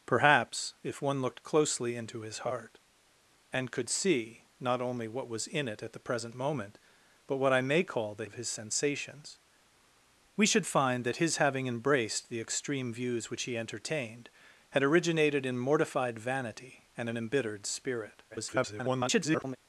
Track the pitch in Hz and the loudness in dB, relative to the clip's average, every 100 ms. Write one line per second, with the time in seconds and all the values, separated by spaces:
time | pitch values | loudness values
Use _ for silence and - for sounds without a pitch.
0 | - 120 143 139 113 - - - 147 - | 2 6 8 8 4 -6 -8 -8 -10 -4
1 | 139 139 127 - - 160 147 - 120 120 | -2 0 -2 -6 2 2 4 0 -2 -4
2 | 113 117 107 110 120 123 113 - _ _ | -8 -10 -10 -6 -6 -6 -10 -20 _ _
3 | _ _ _ _ _ 131 127 - 113 - | _ _ _ _ _ -4 -2 -4 -2 0
4 | 196 139 113 117 _ _ 127 123 123 123 | 2 2 0 -12 _ _ 0 0 0 -4
5 | 113 120 123 113 - 165 131 107 113 - | -6 -6 -6 -6 -4 -4 -4 -6 -10 -10
6 | - 120 117 123 135 147 101 - _ _ | -4 -4 -4 -4 -2 -2 -6 -14 _ _
7 | _ _ - 135 135 131 131 156 185 123 | _ _ -6 2 4 4 4 2 2 -2
8 | 104 107 104 - 113 - 110 - 147 139 | -4 -6 -10 -8 -8 -8 -4 0 0 -2
9 | - 139 147 - _ _ _ _ _ _ | -8 -12 -18 -20 _ _ _ _ _ _
10 | _ _ _ - 214 220 165 160 131 123 | _ _ _ 2 4 4 4 2 4 2
11 | 120 - 165 - 147 131 131 117 131 143 | 0 0 0 4 2 2 -2 0 2 2
12 | 107 - - 117 110 - - 139 127 113 | 2 -4 -6 -8 -4 -6 -4 -4 -4 -4
13 | 123 120 - 117 - 117 113 110 - 156 | -2 -2 -4 -8 -4 -4 -6 -8 -4 -4
14 | 117 120 117 - - - _ 139 139 170 | -6 -12 -20 -20 -20 -20 _ 4 6 6
15 | 165 160 151 143 131 123 127 156 151 143 | 4 4 4 4 0 -2 2 4 4 0
16 | 127 113 113 135 120 - 127 - _ - | -2 -2 -4 -2 -4 -10 -16 -20 _ -6
17 | 117 117 113 139 113 104 - - 139 120 | -4 -4 0 0 0 -6 -8 -6 -4 -4
18 | 107 - - 113 - 135 123 104 127 131 | -6 -14 -12 -10 -2 -2 -2 -2 -2 0
19 | 127 220 156 139 135 127 | 2 2 2 0 -2 -8